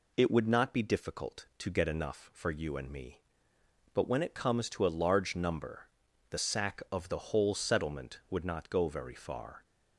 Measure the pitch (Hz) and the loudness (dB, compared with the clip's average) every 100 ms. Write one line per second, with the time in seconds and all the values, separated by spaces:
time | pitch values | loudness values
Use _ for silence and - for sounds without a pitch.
0 | _ - 127 117 110 117 135 123 107 101 | _ 2 6 6 4 2 2 0 2 0
1 | - - 73 - - _ 98 90 82 78 | 0 -8 -10 -10 -20 _ -2 2 2 0
2 | 73 - - - 87 76 80 69 65 69 | -4 -8 -18 -6 -4 -2 -4 -4 -6 -10
3 | 62 - _ _ _ _ _ _ _ - | -12 -18 _ _ _ _ _ _ _ -2
4 | - 127 175 - 131 117 113 - 95 82 | 2 0 0 -2 0 2 0 2 2 4
5 | 85 98 92 87 87 82 - - - _ | 4 4 2 -2 -2 -2 -8 -12 -20 _
6 | _ _ _ - - 110 101 - - 92 | _ _ _ -4 -2 -2 -2 -6 -6 -6
7 | - 78 - 110 104 98 - 110 82 71 | -4 -6 0 4 4 2 2 2 2 -6
8 | 64 - _ 92 87 80 - 92 82 71 | -10 -16 _ -4 -2 -6 -2 0 0 -2
9 | 64 60 - 62 57 - _ _ _ | -10 -12 -10 -10 -10 -16 _ _ _